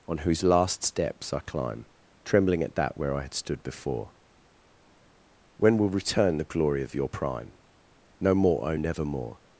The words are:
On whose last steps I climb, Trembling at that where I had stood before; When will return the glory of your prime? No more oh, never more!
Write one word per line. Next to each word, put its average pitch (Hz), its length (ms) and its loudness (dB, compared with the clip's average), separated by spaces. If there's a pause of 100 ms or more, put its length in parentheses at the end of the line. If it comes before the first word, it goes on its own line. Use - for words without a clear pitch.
On 82 120 -4
whose 82 240 0
last 90 400 4
steps - 480 -4
I 69 80 -4
climb, 60 460 -6 (380)
Trembling 92 380 4
at - 140 -2
that 73 240 -2
where 69 160 -2
I 69 80 -2
had 67 120 -12
stood - 300 -6
before; 64 480 -8 (1500)
When 110 200 6
will 104 120 2
return 95 480 0
the 76 140 -6
glory 73 300 0
of 64 120 -8
your 69 160 -4
prime? 62 460 -8 (640)
No 95 160 4
more 90 280 4
oh, 80 120 -2
never 80 320 -2
more! 64 320 -6 (220)